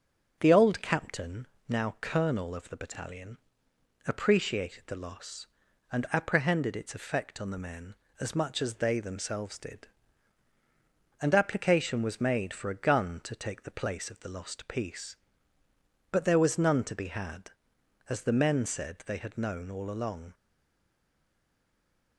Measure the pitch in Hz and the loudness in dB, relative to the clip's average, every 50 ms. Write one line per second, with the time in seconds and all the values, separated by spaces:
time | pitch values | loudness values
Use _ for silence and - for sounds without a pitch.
0 | _ _ _ _ _ _ _ _ - 156 165 196 220 220 180 - - - 170 151 | _ _ _ _ _ _ _ _ 8 10 10 10 10 8 4 -2 0 0 0 0
1 | - - - - 90 85 90 110 131 _ _ _ _ - 120 113 110 107 - _ | 0 -6 -10 -8 -8 -8 -8 -10 -10 _ _ _ _ -2 0 0 0 -2 -4 _
2 | - - - 160 165 160 131 101 90 85 87 87 - - - - - - - - | -8 0 0 2 2 2 0 0 -2 -4 -6 -8 -8 -10 -12 -12 -12 -12 -10 -12
3 | 87 87 90 90 92 101 120 _ _ _ _ _ _ _ _ _ _ _ _ _ | -10 -10 -10 -12 -14 -14 -16 _ _ _ _ _ _ _ _ _ _ _ _ _
4 | _ - - - - - 208 190 - - - 104 90 82 - - - - 98 90 | _ -6 -4 0 4 4 4 4 4 0 -2 -2 -4 -4 -8 -16 -10 -10 -8 -8
5 | 90 87 90 - - - - - - _ _ _ _ _ _ _ _ _ - 123 | -8 -10 -10 -12 -14 -14 -14 -16 -16 _ _ _ _ _ _ _ _ _ -4 -4
6 | 123 - - 160 - - - 160 131 170 175 165 139 113 104 110 - - - 113 | 0 0 0 0 0 2 0 2 4 4 2 2 2 0 -2 -4 -8 -8 -12 -12
7 | - - - 135 - - - - 104 98 95 92 92 87 85 85 87 92 - _ | -6 -2 -2 -2 -2 -4 -10 -8 -6 -6 -6 -6 -8 -8 -10 -12 -12 -14 -16 _
8 | _ _ _ - 135 120 - 156 156 135 - - 139 120 113 - 117 117 117 117 | _ _ _ -6 -6 -2 0 -2 -2 0 -2 -2 -2 -2 -2 0 2 2 2 2
9 | 104 95 95 98 - - 110 104 104 98 - - - - - - - - _ _ | -2 -4 -6 -6 -4 -4 -4 -4 -4 -6 -8 -12 -12 -14 -14 -14 -20 -20 _ _
10 | _ _ _ _ _ _ _ _ _ _ _ _ _ _ _ _ _ _ _ _ | _ _ _ _ _ _ _ _ _ _ _ _ _ _ _ _ _ _ _ _
11 | _ _ _ _ - 147 185 196 196 - - 196 - - 180 165 - - - 117 | _ _ _ _ 2 4 4 4 4 2 -4 -2 4 4 4 4 4 0 -2 0
12 | 113 110 104 - 123 127 127 117 98 92 - - - 98 98 - - 151 147 127 | 0 -2 0 0 0 2 2 0 -2 -4 -8 -8 -6 -6 -6 0 4 4 4 4
13 | 98 87 85 80 _ - 120 _ - 110 95 - _ - _ - - 110 92 87 | 2 0 -6 -8 _ -12 -12 _ -8 -10 -10 -8 _ -14 _ -4 -4 -4 -4 -6
14 | - - 104 _ - 95 92 92 90 - - - - - - 131 107 85 - - | -8 -12 -14 _ -12 -10 -10 -10 -10 -10 -12 -12 -12 -4 -4 -4 -4 -4 -8 -12
15 | - - - _ _ _ _ _ _ _ _ _ _ _ _ _ _ _ _ _ | -14 -14 -16 _ _ _ _ _ _ _ _ _ _ _ _ _ _ _ _ _
16 | _ _ - 185 170 180 170 165 160 151 - - 165 165 151 131 113 - 101 - | _ _ -2 0 4 6 6 6 6 6 4 4 4 6 4 4 2 0 -4 -6
17 | 98 87 - 110 98 82 80 92 - - - _ _ _ _ _ _ _ _ _ | -6 -6 -4 -6 -6 -6 -10 -12 -16 -20 -20 _ _ _ _ _ _ _ _ _
18 | _ - 123 - - 123 117 123 143 151 151 135 113 - - - 76 76 87 - | _ -6 -6 -2 0 2 4 4 4 4 4 2 0 0 -4 -6 -6 -8 -10 -12
19 | - - 104 95 - 110 - 113 113 110 95 87 87 92 98 95 98 98 104 110 | -8 -8 -8 -6 -6 -8 -6 -4 -4 -2 -4 -4 -6 -8 -6 -6 -6 -6 -4 -4
20 | 120 113 98 82 82 87 90 _ _ _ _ _ _ _ _ _ _ _ _ _ | -4 -4 -6 -8 -12 -16 -18 _ _ _ _ _ _ _ _ _ _ _ _ _
21 | _ _ _ _ _ _ _ _ _ _ _ _ _ _ _ _ _ _ _ _ | _ _ _ _ _ _ _ _ _ _ _ _ _ _ _ _ _ _ _ _
22 | _ _ _ | _ _ _